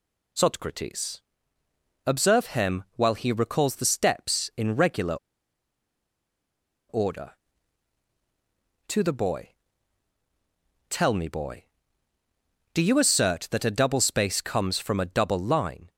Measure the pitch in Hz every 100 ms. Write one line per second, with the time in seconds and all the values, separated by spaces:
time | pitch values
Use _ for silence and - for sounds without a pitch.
0 | _ _ _ - 175 - 78 - 69 -
1 | - - _ _ _ _ _ _ _ _
2 | - 135 190 226 - 123 98 92 - -
3 | 117 107 123 110 113 - 143 - - -
4 | 190 - - - - - 110 110 175 -
5 | 90 80 _ _ _ _ _ _ _ _
6 | _ _ _ _ _ _ _ _ _ 117
7 | 101 - 71 _ _ _ _ _ _ _
8 | _ _ _ _ _ _ _ _ - 214
9 | 175 127 98 69 - _ _ _ _ _
10 | _ _ _ _ _ _ _ _ _ -
11 | 160 101 82 78 71 60 _ _ _ _
12 | _ _ _ _ _ _ _ - 170 269
13 | 277 - 101 85 - 113 117 104 131 135
14 | - - 101 - - 117 95 92 - 101
15 | 92 - 104 95 98 156 90 64 -